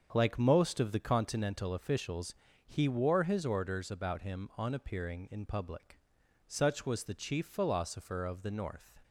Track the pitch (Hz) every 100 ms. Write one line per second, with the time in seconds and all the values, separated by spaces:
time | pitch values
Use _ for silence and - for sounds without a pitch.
0 | _ 117 117 - 123 165 165 - 113 104
1 | - 120 113 113 104 98 95 90 - 139
2 | - 87 90 - - _ - - 147 120
3 | 135 180 170 202 147 101 92 95 90 92
4 | 92 87 101 92 101 - 113 135 - 95
5 | 87 87 95 104 101 104 87 82 _ -
6 | _ _ _ _ _ - 143 147 135 113
7 | - 101 - 143 170 - 185 92 82 -
8 | - 92 90 90 101 104 92 - - -
9 | -